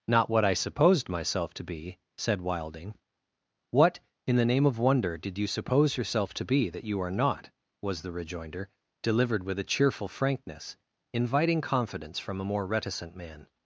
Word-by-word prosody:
Not 115 Hz, 0 st, +4 dB
what 110 Hz, -1 st, +4 dB
I 95 Hz, -2 st, +4 dB
supposed 150 Hz, -, +4 dB
myself 85 Hz, -3 st, -2 dB
to -, -, -8 dB
be,' 90 Hz, +2 st, -9 dB, 0.2 s
said 105 Hz, -5 st, 0 dB
Wilding.' 85 Hz, +2 st, -6 dB, 0.8 s
What, -, -, +6 dB, 0.3 s
in 125 Hz, -, +2 dB
the 120 Hz, -1 st, +5 dB
name 130 Hz, +4 st, +4 dB
of 130 Hz, -5 st, +2 dB
wonder, 120 Hz, -8 st, +3 dB
did 95 Hz, +3 st, -8 dB
you 105 Hz, -, 0 dB
suppose 135 Hz, +7 st, +2 dB
yourself 110 Hz, -4 st, -1 dB
to -, -, -4 dB
be 130 Hz, -1 st, +2 dB
that -, -, -10 dB
you 105 Hz, -3 st, -3 dB
are 90 Hz, -1 st, -3 dB
not?' 95 Hz, -, 0 dB, 0.3 s
was 95 Hz, -5 st, -3 dB
the 90 Hz, -, -8 dB
rejoinder, 85 Hz, +2 st, -8 dB, 0.3 s
delivered 115 Hz, -3 st, +2 dB
with 95 Hz, +1 st, -4 dB
a -, -, -1 dB
cheerful 135 Hz, -3 st, +2 dB
frankness, 135 Hz, +7 st, -4 dB, 0.4 s
inviting 140 Hz, +8 st, +2 dB
confidence 110 Hz, -, -3 dB
from 95 Hz, -1 st, -5 dB
a -, -, -5 dB
more 100 Hz, 0 st, -2 dB
reticent 95 Hz, -4 st, -3 dB
man. 80 Hz, -5 st, -13 dB
100 Hz, 175 wpm, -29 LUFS, 90-125 Hz, 0.8 s, What